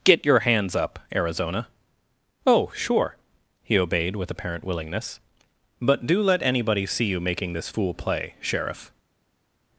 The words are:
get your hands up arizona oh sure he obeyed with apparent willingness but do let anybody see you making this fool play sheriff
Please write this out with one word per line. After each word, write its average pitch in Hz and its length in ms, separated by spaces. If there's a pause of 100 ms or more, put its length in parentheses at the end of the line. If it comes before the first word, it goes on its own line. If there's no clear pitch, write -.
get 170 220
your 139 140
hands 104 360
up 80 240 (140)
arizona 87 540 (800)
oh 202 280
sure - 420 (460)
he 110 140
obeyed 87 380
with 92 160
apparent 87 320
willingness 85 560 (640)
but 127 260
do 185 160
let 185 200
anybody 110 440
see - 180
you 95 160
making 90 320
this 82 180
fool 92 280
play 82 460
sheriff - 520 (840)